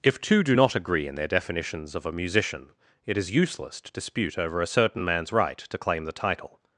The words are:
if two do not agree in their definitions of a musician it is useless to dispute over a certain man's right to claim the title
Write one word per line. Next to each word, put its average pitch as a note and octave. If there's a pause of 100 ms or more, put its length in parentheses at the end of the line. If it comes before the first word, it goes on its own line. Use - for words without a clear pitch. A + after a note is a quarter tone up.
if C3+
two G#3+
do C3+
not B2+
agree E2+
in C#2
their D2+
definitions E2
of E2+
a D#2+
musician F2 (360)
it G2+
is F#2+
useless A#2+
to -
dispute -
over E2+
a F2
certain A2
man's E2+
right F#2
to -
claim E2
the D#2+
title - (160)